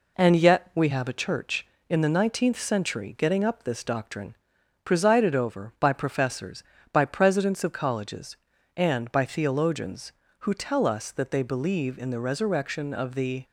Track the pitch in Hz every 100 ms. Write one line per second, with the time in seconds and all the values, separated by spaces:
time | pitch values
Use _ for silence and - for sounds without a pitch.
0 | _ - 180 170 170 180 - - 160 131
1 | 127 - - 147 - - - _ _ 160
2 | 151 170 226 - 247 233 - 208 175 113
3 | 98 - 156 196 208 233 - 113 - 113
4 | - 104 98 - _ _ _ _ - 175
5 | 208 233 208 139 117 98 104 _ 147 139
6 | 143 - 131 - - - _ _ _ 151
7 | 139 - 196 196 196 190 170 - 143 113
8 | 104 - - - _ _ _ - 180 127
9 | 117 135 127 - 151 135 165 160 95 95
10 | - _ _ _ - 202 - 285 165 107
11 | - - 127 139 123 131 160 190 131 127
12 | 127 120 123 143 214 165 139 - 143 139
13 | 127 131 131 127 127